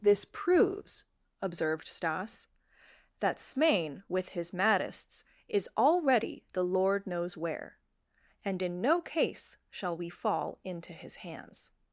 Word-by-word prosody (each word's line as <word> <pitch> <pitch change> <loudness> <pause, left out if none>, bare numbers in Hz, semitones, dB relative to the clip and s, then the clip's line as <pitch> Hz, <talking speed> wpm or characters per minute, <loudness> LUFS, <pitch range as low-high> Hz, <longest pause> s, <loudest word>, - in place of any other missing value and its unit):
"This 205 -1 +6
proves," 400 0 +2 0.4
observed 160 -4 -1
Stas, 185 +7 -2 0.7
"that - - +1
Smain, 195 - +3
with 185 +1 -1
his 170 -1 -3
Mahdists, 205 +4 +2 0.2
is 410 - +1
already 275 -9 +4
the 185 - 0
Lord 190 +2 +2
knows 175 -1 -3
where, 160 0 -5 0.7
and 190 -2 -1
in 180 0 -2
no 325 - +4
case 335 - -1
shall 175 -3 -4
we 170 0 -6
fall 210 +4 -2
into 175 -2 -8
his - - -8
hands." - - -1
190 Hz, 125 wpm, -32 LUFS, 175-240 Hz, 0.7 s, This